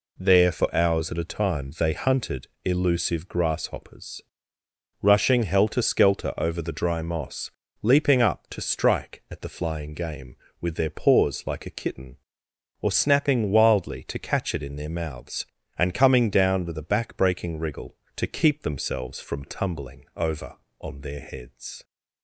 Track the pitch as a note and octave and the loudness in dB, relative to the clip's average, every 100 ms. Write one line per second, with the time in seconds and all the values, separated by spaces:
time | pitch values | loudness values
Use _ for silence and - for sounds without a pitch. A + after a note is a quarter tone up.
0 | _ - F#2+ F2+ F2+ - F#2 E2 E2+ E2 | _ -4 4 6 6 2 0 2 2 2
1 | D#2 E2+ E2 - G2+ D2+ C#2 - D#2+ D#2 | 0 -4 -4 -2 0 0 -4 0 0 2
2 | - C3 - C2+ - _ F#2 F2+ F2+ E2+ | 0 0 0 -8 -8 _ -2 0 2 0
3 | - E2 E2 F2 E2 D#2 - - - - | -2 -4 -2 0 0 0 -6 -10 -12 -20
4 | - - _ _ _ _ _ _ _ _ | -16 -16 _ _ _ _ _ _ _ _
5 | G2+ G2+ - B2 G2+ F#2+ A2 - - - | 4 4 4 2 4 2 2 0 -2 4
6 | G2+ G2 - - E2 E2+ E2 D2+ F2 E2+ | 4 4 -4 -2 -2 -2 -4 -2 -2 0
7 | E2 E2 C2+ - - _ _ _ A2 C#3+ | -2 -4 -6 -10 -12 _ _ _ 2 4
8 | - B2+ A2 - _ - - - B2+ F2 | 4 4 2 0 _ -10 -8 0 2 2
9 | - - _ - - - E2+ D#2 D2+ D2+ | -4 -20 _ -12 -10 -4 -4 -4 -6 -6
10 | E2 C#2+ B1+ - _ _ F2 D#2+ D#2+ - | -6 -6 -12 -16 _ _ -4 -2 -4 0
11 | - B2 D2+ - - D2 - - - - | 4 4 2 -2 -6 -6 -8 -6 -8 -8
12 | C2+ C2 _ _ _ _ _ _ G2+ - | -14 -16 _ _ _ _ _ _ -2 0
13 | - C#3+ - B2+ G#2 G#2 A2+ G#2 - C2 | 0 2 2 0 4 6 6 4 0 -10
14 | - - - C#3 - D2+ C#2 C#2+ D2+ E2+ | -8 -10 -4 -4 -2 -6 -6 -6 -4 -4
15 | E2 B1+ C2 - - _ _ - F#2 - | -4 -8 -10 -12 -12 _ _ -2 -2 4
16 | C3 B2+ A2+ F#2+ F#2+ F#2+ E2+ D#2 D2 G#2+ | 4 6 4 4 4 2 -2 -6 -2 -2
17 | A2+ - F#2+ F#2 E2+ D#2+ D#2+ - C2 _ | -2 2 2 2 -4 -4 -4 -6 -12 _
18 | _ - - - D#3 C#3+ D#2+ C#2+ - C2+ | _ -6 -6 2 2 2 -4 -4 -4 -6
19 | B1+ - - C#2+ C2+ - F#2+ D#2 B1+ B1+ | -6 -10 -6 -6 -6 -4 -2 -2 -8 -12
20 | - - E2 D2+ B1+ - _ _ D#2 C#2 | -18 -2 -2 -2 -8 -14 _ _ -10 -8
21 | C#2+ C#2+ C#2 C2 B1 _ - - _ _ | -8 -8 -8 -12 -12 _ -16 -16 _ _
22 | _ _ | _ _